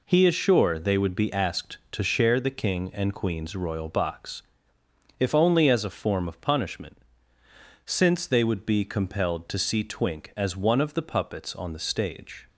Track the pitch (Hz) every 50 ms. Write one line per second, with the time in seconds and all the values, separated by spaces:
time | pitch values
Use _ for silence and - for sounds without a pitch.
0 | _ _ 180 180 185 180 165 - - - 185 156 107 87 82 80 82 101 101 98
1 | 98 95 90 101 107 - - 98 95 87 87 - - _ - - _ _ - -
2 | 98 - - - 117 113 120 127 127 135 135 - - 104 92 90 92 95 - 104
3 | 98 101 98 - - 92 85 80 80 82 98 95 90 82 80 80 80 80 - 101
4 | 85 80 - - - - - - _ _ _ _ _ _ _ _ _ _ _ _
5 | _ _ _ _ 131 123 - 151 165 175 175 165 156 139 123 110 104 98 - -
6 | - 107 101 92 87 85 - _ - - 147 139 98 82 - - 76 - - _
7 | _ _ _ _ _ _ _ _ _ _ - - - - - _ _ - - -
8 | 185 175 175 170 - - 131 120 117 113 113 98 - - 107 104 101 - - 107
9 | 98 95 - 104 95 87 85 82 82 - - 92 - - - 107 107 - - -
10 | 120 92 80 78 - - _ 107 101 95 87 92 95 110 117 131 147 147 - 160
11 | 156 - - 98 87 - 85 82 - - - - 90 87 80 78 - - - -
12 | 107 87 71 - - - - - - _ _